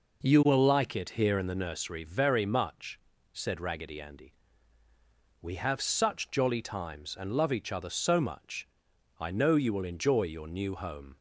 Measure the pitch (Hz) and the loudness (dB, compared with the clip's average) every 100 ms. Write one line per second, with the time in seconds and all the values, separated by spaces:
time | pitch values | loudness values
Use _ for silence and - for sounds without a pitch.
0 | _ _ 135 147 147 135 135 143 127 104 | _ _ 6 6 8 6 6 6 2 -4
1 | 90 - 104 101 92 92 90 80 - 82 | -6 2 4 4 0 -2 -4 -4 -8 -8
2 | 80 92 139 123 101 123 87 _ - - | -6 0 2 2 2 0 -2 _ -16 -16
3 | _ _ _ - - 85 87 80 78 76 | _ _ _ -8 -6 -4 -4 -6 -8 -10
4 | 73 71 67 _ _ _ _ _ _ _ | -12 -16 -20 _ _ _ _ _ _ _
5 | _ _ _ _ 85 85 120 135 - - | _ _ _ _ -8 -4 -4 -2 -2 0
6 | 220 196 - 139 127 120 - 101 85 76 | 0 0 -4 0 2 0 -4 -6 -6 -10
7 | 76 - 95 127 156 120 - 95 87 - | -12 -8 -4 -2 0 -2 -4 -6 -6 -4
8 | - 175 117 69 - - - _ _ _ | 2 2 2 -4 -12 -12 -12 _ _ _
9 | _ _ 82 98 147 156 123 101 92 85 | _ _ -6 0 4 4 2 -2 -4 -2
10 | 139 127 90 80 78 87 98 92 92 73 | 2 2 2 -4 -8 -4 -4 -4 -8 -8
11 | 69 67 | -14 -18